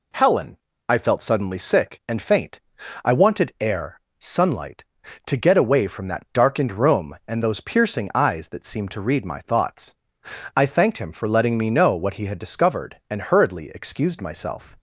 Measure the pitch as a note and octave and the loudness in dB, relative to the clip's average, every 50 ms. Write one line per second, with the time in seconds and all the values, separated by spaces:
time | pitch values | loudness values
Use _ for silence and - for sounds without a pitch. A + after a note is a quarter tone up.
0 | _ _ - - C4 C4+ D#3+ G2+ D#2 - - _ _ _ _ _ _ - B2 A2+ | _ _ 0 2 4 4 4 2 -2 -6 -16 _ _ _ _ _ _ 0 0 2
1 | - A#2 G2+ - - - A#2 G#2 G2+ F#2 F#2 F#2 - - - F3 - - - _ | 2 0 0 0 2 0 0 0 0 -4 -4 -6 -2 2 2 2 2 0 -10 _
2 | _ - A#2 G#2+ - - G#3 F3+ E2 - - - _ _ _ _ - - - - | _ -6 -6 -6 0 0 0 0 0 -6 -16 -20 _ _ _ _ -18 -16 -16 -4
3 | - B2 B2+ C3 F#3 A3 G#3+ - E3+ - _ _ G#2+ A2 G2 E2+ D#2 D2 - _ | 0 0 4 6 4 4 4 2 -2 -2 _ _ -2 -2 -2 -2 -4 -8 -12 _
4 | _ _ _ _ - - - - F3+ F#3+ B2+ E2+ D2 C#2 - - _ _ _ _ | _ _ _ _ -8 -4 0 2 2 2 0 -4 -6 -12 -14 -18 _ _ _ _
5 | _ - - - _ - C#3+ A#2 - E3 G3+ G3 C3+ G#2+ C#3 C#3 G#2 F#2 - - | _ -20 -20 -14 _ -4 -4 2 4 4 4 4 4 4 4 2 2 0 -4 -8
6 | G2 F#2 F2+ - - _ _ B2 A#2+ C3+ C3+ - C#3 A#2 G2 G2 B2 D#3 C#3+ G2 | -8 -8 -8 -8 -10 _ _ 4 4 4 4 0 -2 -2 0 2 2 4 4 2
7 | E2 C#2+ D2+ - _ - A2+ A2+ A2+ A2 G#2+ - - - - A#3 A#3 G#3 - B2+ | -2 -8 -14 -18 _ -6 -4 -2 0 -2 -2 -4 -8 -2 0 2 2 2 0 -4
8 | G2+ - - B2+ C#3+ C3 F2+ D#2+ - - - - - - - G#2+ G2+ - - G#2+ | -6 -2 0 2 2 2 0 -4 -10 -10 -12 -12 -10 -8 -6 -6 -6 -6 -6 -4
9 | F#2+ A2 C#3+ C3+ - F2+ C#2+ C#2+ - - A#2 A2+ F2+ - _ - - - _ _ | -2 0 0 0 -2 -6 -10 -10 -4 -2 0 0 0 -2 _ -14 -20 -20 _ _
10 | _ _ _ _ _ - - - - - _ C3+ C#3 C#3 - - F3+ A3+ - - | _ _ _ _ _ -16 -16 -14 -16 -4 _ 0 0 2 2 2 2 2 0 -4
11 | G#2+ D#2+ D#2+ - - G#2+ G#2+ A2+ A2+ A#2+ A#2 A2+ A2 A2 A2+ D3 F3+ C#3+ G2 E2 | -10 -10 -8 -6 -2 2 2 2 2 2 0 0 0 0 2 4 4 4 2 0
12 | F2 G2 - - G#2 G2 G2+ F2 - - - - E3 F3 C3 F2+ C2+ - - _ | -2 -4 -4 -4 -8 -8 -6 -8 -8 -10 0 2 2 2 2 -2 -10 -10 -16 _
13 | _ _ G#2+ G#2 - - F3 G3+ F3 - F#2 E2+ D2+ - - - - - - - | _ _ -8 -8 -2 2 4 4 4 2 0 -10 -12 -12 -14 -10 -10 -8 -4 -2
14 | C#3 F3+ E3+ - F#2+ D#2+ D#2 - - D#2+ G1+ - - - - - | -4 -4 -4 -6 -10 -8 -8 -6 -6 -6 -8 -8 -14 -20 -20 -20